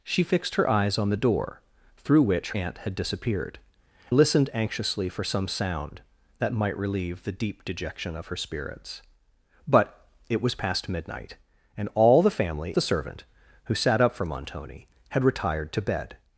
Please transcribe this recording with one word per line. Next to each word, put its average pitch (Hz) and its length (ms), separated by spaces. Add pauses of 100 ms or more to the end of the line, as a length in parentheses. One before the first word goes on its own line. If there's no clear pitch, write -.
She - 200
fixed - 320
her - 140
eyes 101 280
on 101 120
the 104 80
door, 104 440 (360)
through 147 260
which 95 320
aunt 90 240
had 95 160
disappeared, - 640 (540)
listened 143 400
anxiously 107 560
for 92 160
some 95 240
sound, 82 520 (380)
that 113 160
might 104 220
relieve 95 480
the 95 140
deep 104 280
dejection 82 500
of 80 120
her 85 80
spirits; - 680 (640)
but - 400 (200)
it 110 120
was 120 140
past - 340
midnight, 87 480 (400)
and 107 180
all 120 280
the 202 140
family 82 400
the - 120
servant, - 360 (400)
who 113 100
sat 113 280
up 120 120
for 95 120
Montoni, 69 640 (220)
had 127 140
retired 80 480
to 107 100
bed. 85 340 (220)